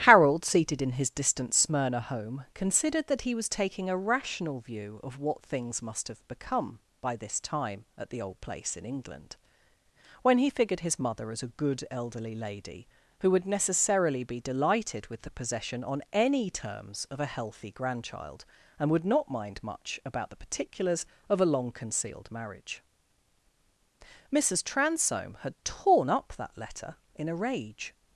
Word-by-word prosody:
Harold 150 +2 +11
seated 160 -4 +3
in 130 -2 0
his 130 -1 0
distant 135 -3 +1
Smyrna 135 -6 +5
home 125 +2 -7
considered 310 +11 +3
that 280 -4 0
he 245 -1 -1
was 225 -2 0
taking 195 -2 -2
a 185 - +1
rational 185 - -1
view 110 -3 -11
of 135 0 -11
what 150 +1 -3
things 120 -6 -4
must 110 -3 -4
have - - -14
become - - -4 0.2
by 125 -2 -2
this 110 -2 -3
time 115 -8 -4
at - - -9
the 120 - -7
old 95 -4 -8
place - - -5
in - - -13
England, 130 +3 -10 0.9
when 255 -1 +7
he 280 +2 +5
figured 225 -9 +1
his 170 -1 0
mother 115 -4 -3
as 110 +2 -6
a 120 -2 -8
good 140 -2 -1
elderly 120 -2 -6
lady, 105 -3 -10 0.3
who 190 - +4
would 185 -1 +4
necessarily 190 -7 +4
be 120 0 -7
delighted 135 - 0
with 115 -1 -12
the - - -12
possession 120 0 -5
on 140 +3 -4
any 235 +1 +3
terms 105 - -7
of 135 - -9
a 145 -2 -2
healthy 110 -2 -8
grandchild, 125 +2 -7 0.4
and 145 - +2
would 165 +2 +3
not 285 +8 +3
mind 105 -4 -6
much - - -7
about - - -6
the - - -18
particulars 175 -4 -2 0.2
of 205 -2 +3
a 190 - +7
long 130 -7 +1
concealed 115 -1 -3
marriage. 115 -4 -9 1.5
Missus 275 - +4
Transome 310 +4 +2
had - - -6
torn 380 -3 +5
up - - +1
that - - -10
letter - - -11 0.2
in 155 +1 -5
a 165 - -3
rage. 175 - -4
140 Hz, 165 wpm, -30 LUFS, 115-190 Hz, 1.5 s, Harold